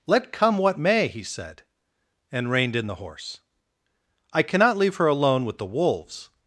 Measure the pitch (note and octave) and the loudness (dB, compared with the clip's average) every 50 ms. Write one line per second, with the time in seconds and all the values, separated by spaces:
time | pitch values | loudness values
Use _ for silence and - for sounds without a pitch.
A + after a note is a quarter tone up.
0 | _ - G3 B3+ B3 - - - G#3+ A3+ G#3+ G3 F#3+ G3 F#3 D3+ D3+ F#3 A3 A3+ | _ 2 0 0 0 -4 -2 2 2 2 2 2 2 0 0 2 0 2 2 2
1 | F#3 A#2 - A2 F#2 - - - F2 D#2+ D#2+ - _ _ _ _ _ _ _ _ | 0 -2 -4 -8 -12 -10 -12 -12 -12 -14 -16 -20 _ _ _ _ _ _ _ _
2 | _ _ _ _ _ _ - B2 A#2+ A#2+ B2+ B2+ B2+ B2 A2+ A#2 G#2+ G#2 G2 - | _ _ _ _ _ _ -6 -4 -2 0 2 2 2 2 0 -2 -4 -4 -8 -8
3 | G2+ E2 D#2 - - - - - _ _ _ _ _ _ _ _ _ _ _ _ | -10 -14 -14 -14 -16 -16 -16 -18 _ _ _ _ _ _ _ _ _ _ _ _
4 | _ _ _ _ _ _ - D#3+ D#3 - - F#3 G#3+ B3 A3 G3 G3 G3 F3+ - | _ _ _ _ _ _ 0 0 0 2 4 4 4 4 4 2 0 0 2 2
5 | E3+ D3+ C#3+ C#3+ C#3+ C3+ C3 C3 C3 A2 G#2 - G#2 F#2 G#2 C#3 F3+ E3 G#2+ E2+ | 2 2 4 4 4 4 4 2 0 -4 -6 -6 -8 -6 -2 0 0 0 0 -2
6 | D#2 - - - - _ _ _ _ | -6 -14 -18 -18 -18 _ _ _ _